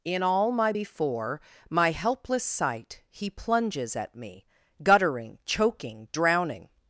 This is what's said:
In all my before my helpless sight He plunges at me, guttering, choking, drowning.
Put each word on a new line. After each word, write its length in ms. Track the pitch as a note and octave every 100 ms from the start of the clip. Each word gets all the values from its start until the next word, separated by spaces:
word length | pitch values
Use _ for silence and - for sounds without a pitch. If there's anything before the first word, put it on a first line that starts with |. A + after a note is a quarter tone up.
In 200 | E3+ F#3
all 280 | F#3 F#3+ A3
my 220 | A#3+ A3
before 680 | G#3 G#3 - D3+ A#2+ A2 D3 - - -
my 200 | E3 E3+
helpless 540 | D3+ G3+ C4 - B3+
sight 580 | - - D3 A2+ - - _
He 200 | - G3+
plunges 640 | - - A#3 A3+ D3 A#2 A#2
at 180 | G#2
me, 320 | A#2 A2 F#2 _ _ _ _
guttering, 540 | D#3 G3 F3+ B2 A2+ - -
choking, 640 | - A3 - A#2+ A2 A2
drowning. 560 | D#3 E3 E3+ F3 G2 F2 _